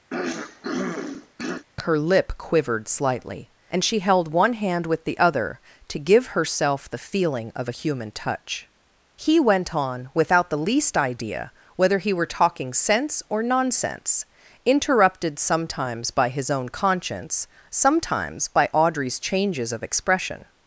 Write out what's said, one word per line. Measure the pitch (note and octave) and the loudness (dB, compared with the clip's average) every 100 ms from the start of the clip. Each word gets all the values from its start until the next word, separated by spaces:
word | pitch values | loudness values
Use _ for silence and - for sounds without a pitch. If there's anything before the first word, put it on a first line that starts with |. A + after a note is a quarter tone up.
| _ E2+ F2 E2 - - - - F#3+ D#3+ D3+ C3+ _ - A#3 F3+ _ - | _ -6 -6 -6 -12 -12 -8 -4 -4 -6 -10 -12 _ -10 -8 -8 _ -8
Her | - D#3 | -2 0
lip | D#3 F#3+ - - | 2 0 0 -8
quivered | - E3 C3+ A2 A2 | 0 0 2 -4 -4
slightly, | - C#3 B2 - G#2+ B2 _ _ | -2 -2 -2 -6 -12 -14 _ _
and | F3+ | -4
she | E3+ A3 | 0 0
held | F#3 F#3 D#3+ | 2 2 2
one | D#3+ G#3+ | 2 2
hand | A3+ G#3 F3 E3 | 2 -2 -2 0
with | D#3+ - | -2 -2
the | - | 2
other | F3 C#3 G2 - - _ - | 2 2 -2 -6 -18 _ -10
to | D#3+ | -8
give | C#3+ G#3+ B3+ | 4 4 4
herself | F#3 D#3+ - D3 C#3 - | -2 -2 0 0 0 -4
the | B2+ | -12
feeling | - F#3+ F3 B2+ A2+ - | -6 0 0 -2 -6 -6
of | B2+ | -8
a | - | -4
human | D#3+ C3+ G#2+ | -4 -4 -6
touch. | - C3 G#2 - - - _ _ _ _ - | -6 -6 -6 -8 -12 -12 _ _ _ _ -4
He | - D#4+ | 2 4
went | B3 F#3+ F3+ | 6 4 2
on | D#3+ C3+ B2 B2+ | -2 -2 -4 -4
without | E3 D#3 F3+ F3 | 0 4 4 4
the | D3 | -2
least | E3 C4+ - E3+ | 0 0 2 0
idea | C3 A#2+ A2 C#2+ A#1 _ _ - | 0 -2 -6 -6 -8 _ _ 2
whether | F#3 G3 | 2 4
he | G3 | 0
were | F3+ D#3+ | 0 -2
talking | - E3+ - C3 | 2 2 2 -4
sense | B2 - G#3+ D4 - - | -2 2 2 0 -6 -4
or | G#3+ | -4
nonsense, | A#3 B3+ C4 - F2 B1 - - - _ - _ - | 0 0 0 -2 -2 -6 -4 -4 -6 _ -20 _ 2
interrupted | C#4+ - B3 F#3+ - E3+ C#3+ | 2 4 6 6 4 -4 -2
sometimes | - E3 E3 - C3 A2+ A#2 | 0 0 0 -4 -4 -4 -4
by | - B2 | 0 0
his | C3+ C3 | 0 -2
own | C#3 B2+ | -2 -4
conscience, | - G3 F#3 - G2 G2+ - - - _ | -2 0 0 -2 -8 -6 -8 -8 -16 _
sometimes | - C4+ D#4+ - A#2+ D#2+ D#2 - | 2 4 4 0 -2 -2 -6 0
by | D#3+ D3 | 2 2
Audrey's | D3+ E3 D3+ C3 - | 4 2 2 -4 -4
changes | - F#3+ G3 D3 A#2 | -2 0 0 -2 -4
of | A2+ | -6
expression. | A2+ C3 - F#3 - - - _ | -4 -2 0 0 -2 -10 -16 _